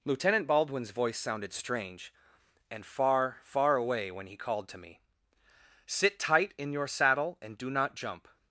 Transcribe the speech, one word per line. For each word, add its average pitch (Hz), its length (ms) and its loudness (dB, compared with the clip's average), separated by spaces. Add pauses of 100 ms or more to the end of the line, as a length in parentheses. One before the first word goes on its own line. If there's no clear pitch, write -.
Lieutenant 175 440 0
Baldwin's 135 420 2
voice 120 300 -2
sounded 107 340 -4
strange 98 580 -6 (600)
and 110 120 -12
far, 131 600 2
far 143 320 2
away 117 340 0
when 95 160 -10
he 95 100 -14
called 104 340 -4
to - 100 -14
me, 85 200 -18 (840)
"Sit - 320 0
tight 160 400 4
in 143 160 -6
your 143 140 -2
saddle 143 520 2
and 110 160 -14
do 127 140 -6
not 135 240 0
jump!" 95 340 -10 (240)